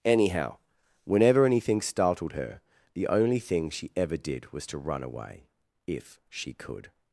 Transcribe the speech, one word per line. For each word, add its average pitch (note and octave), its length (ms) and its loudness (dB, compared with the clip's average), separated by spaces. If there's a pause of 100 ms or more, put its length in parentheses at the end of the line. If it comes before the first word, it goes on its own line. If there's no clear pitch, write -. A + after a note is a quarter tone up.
Anyhow, F#2 540 2 (460)
whenever B2 420 6
anything A#2 360 2
startled F2+ 520 0
her C2+ 280 -8 (320)
the F2+ 140 -4
only A2+ 320 2
thing E2 300 -2
she - 260 -10
ever E2 220 0
did C#2+ 340 -8
was D2 160 -10
to E2 100 -10
run C#2+ 260 -4
away, A#1 440 -12 (380)
if - 440 -8
she - 240 -10
could. - 360 -14 (240)